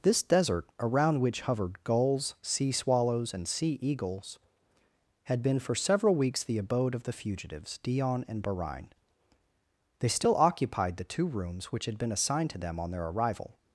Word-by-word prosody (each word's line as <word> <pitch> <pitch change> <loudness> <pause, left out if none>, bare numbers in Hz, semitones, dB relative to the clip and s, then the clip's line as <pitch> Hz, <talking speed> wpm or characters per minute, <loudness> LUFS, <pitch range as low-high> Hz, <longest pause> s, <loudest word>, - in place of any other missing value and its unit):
This 200 +5 +6
desert, 170 - +3
around 140 +5 +3
which 120 -3 +1
hovered 95 -7 -3
gulls, 130 +4 +2
sea 135 -1 0
swallows, 120 -3 +2
and 90 -3 -7
sea 155 - 0
eagles, 100 -9 -4 0.8
had 125 -1 -1
been 135 +1 +2
for 125 -1 -3
several 200 - +4
weeks 135 -6 +1
the 115 -4 -2
abode 125 +5 0
of 120 -1 -5
the 120 - -5
fugitives, 95 -9 -8
Dion 125 0 -1
and 110 -2 -6
Barine. 85 -9 -5 1.1
They 120 - +1
still 230 - +4
occupied 135 - +2
the 90 - -8
two 170 - -1
rooms 90 - -6
which 115 - -3
had 115 -2 -5
been 120 -1 -2
assigned 140 - +1
to - - -12
them 85 -1 -6
on 85 +1 -5
their 85 -2 -5
arrival. 115 +4 -3
120 Hz, 170 wpm, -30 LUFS, 95-135 Hz, 1.1 s, This